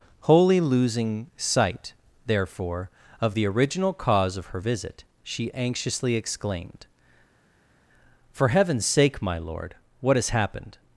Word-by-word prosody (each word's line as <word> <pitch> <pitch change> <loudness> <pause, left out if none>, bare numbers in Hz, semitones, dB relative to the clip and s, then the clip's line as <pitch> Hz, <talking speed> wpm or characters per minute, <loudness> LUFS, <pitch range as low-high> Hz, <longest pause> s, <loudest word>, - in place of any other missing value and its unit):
Wholly 180 +4 +7
losing 120 -6 0
sight, - - 0 0.3
therefore, 95 -3 -3 0.3
of 115 -3 0
the 110 0 0
original 140 - +1
cause 100 - +1
of 90 -3 -10
her 95 - -9
visit, 115 +1 -5 0.2
she 115 0 -6
anxiously 125 -1 -2
exclaimed: 100 -4 -6 1.5
"For 135 - +2
heaven's 165 - +2
sake, 140 -2 +4
my 90 -5 -3
lord, 80 0 -10 0.2
what - - +3
has - - +1
happened?" - - -3
115 Hz, 120 wpm, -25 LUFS, 95-135 Hz, 1.5 s, Wholly